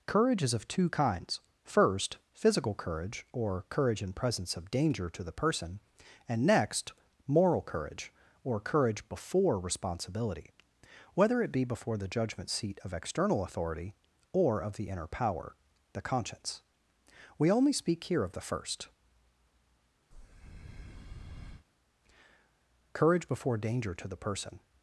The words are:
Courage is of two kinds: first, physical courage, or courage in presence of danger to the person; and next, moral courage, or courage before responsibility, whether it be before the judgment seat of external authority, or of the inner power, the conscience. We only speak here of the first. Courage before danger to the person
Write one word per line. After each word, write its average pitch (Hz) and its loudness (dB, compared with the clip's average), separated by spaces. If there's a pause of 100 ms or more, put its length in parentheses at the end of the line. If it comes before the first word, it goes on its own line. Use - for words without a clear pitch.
Courage 226 4
is 120 2
of 110 -4
two 180 2
kinds: - 0 (220)
first, 110 4 (160)
physical 170 2
courage, 87 -6
or 101 -2
courage 123 2
in 92 -4
presence - -2
of 90 -10
danger 127 2
to - -8
the 85 -6
person; 101 -2 (480)
and 117 0
next, 165 2 (340)
moral 151 6
courage, - -6 (320)
or 117 0
courage 117 2
before 156 0
responsibility, 92 -4 (640)
whether 226 4
it 214 0
be 131 2
before 120 -4
the 98 -4
judgment 110 -2
seat - -4
of 90 -8
external 143 0
authority, 82 -4 (400)
or 135 4
of 104 -4
the - -4
inner 90 -6
power, - -2 (380)
the 98 -8
conscience. - -6 (760)
We 160 4
only 262 4
speak - -2
here 151 2
of 90 -4
the - -8
first. - -6 (4000)
Courage 165 4
before 123 -2
danger 110 -2
to - -12
the 92 -8
person - -8 (180)